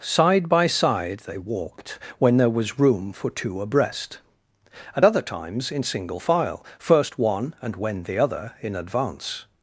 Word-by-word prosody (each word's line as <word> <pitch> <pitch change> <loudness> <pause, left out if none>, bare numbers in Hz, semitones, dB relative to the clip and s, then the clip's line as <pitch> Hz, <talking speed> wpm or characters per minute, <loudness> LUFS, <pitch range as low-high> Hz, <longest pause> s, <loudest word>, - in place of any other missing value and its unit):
Side 175 +1 +4
by 170 0 +6
side 100 - +1
they - - -11
walked 95 - -8 0.2
when 125 -1 +5
there 125 -2 +6
was 115 +1 -2
room 100 -9 +3
for - - -5
two 95 +1 -6
abreast. 100 +1 -1 0.8
At - - +6
other - - +7
times 125 +6 -6
in 140 -2 -2
single 90 -6 -4
file, 170 - 0 0.2
first 155 -5 +3
one 115 +6 -1
and 115 -5 -6
when 100 -1 -5
the - - -6
other - - -1
in 105 -3 -6
advance. 95 - -5
115 Hz, 160 wpm, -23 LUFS, 100-140 Hz, 0.8 s, other